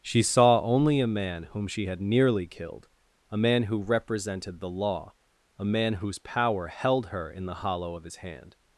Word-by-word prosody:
She 115 -1 +2
saw 120 0 +7
only 140 +5 +3
a 130 - +2
man 95 -6 -4
whom 105 -1 -5
she 100 +2 -4
had 95 0 -7
nearly 110 -2 +3
killed, 85 -1 -14 0.4
a 105 - -7
man 120 +2 +4
who 110 -1 -3
represented 100 -4 -3
the 90 - -8
Law, 100 +3 -4 0.5
a 100 - -6
man 110 +2 +1
whose 100 -1 -7
power 110 -8 -1
held 130 +6 0
her 95 -3 -7
in 95 -1 -11
the 90 -1 -8
hollow 90 -4 -5
of 85 -1 -13
his - - -13
hand. - - -15
105 Hz, 190 wpm, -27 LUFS, 95-115 Hz, 0.5 s, saw